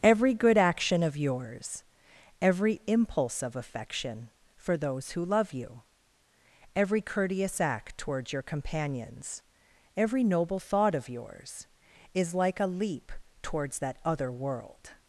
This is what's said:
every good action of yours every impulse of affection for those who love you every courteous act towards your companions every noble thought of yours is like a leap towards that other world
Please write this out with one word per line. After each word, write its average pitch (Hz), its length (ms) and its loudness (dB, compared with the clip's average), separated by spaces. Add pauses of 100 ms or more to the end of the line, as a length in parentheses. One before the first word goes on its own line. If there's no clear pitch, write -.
every 226 300 8
good 226 240 6
action 175 460 4
of 151 120 0
yours 127 680 -4 (580)
every 190 460 2
impulse 202 560 0
of 123 120 -6
affection 117 760 -8 (240)
for 175 220 -2
those 135 340 -4
who 175 140 -2
love 208 260 0
you 120 300 -10 (920)
every 202 280 2
courteous 190 580 -2
act 139 380 -2
towards 131 340 -6
your 139 100 -4
companions 143 1000 -6 (560)
every 226 260 2
noble 180 340 2
thought 202 360 2
of 127 160 -4
yours - 580 -14 (460)
is 175 200 0
like 185 260 2
a 202 60 2
leap 185 460 -4 (300)
towards 143 380 -4
that 131 260 -4
other 143 260 0
world 123 600 -8 (160)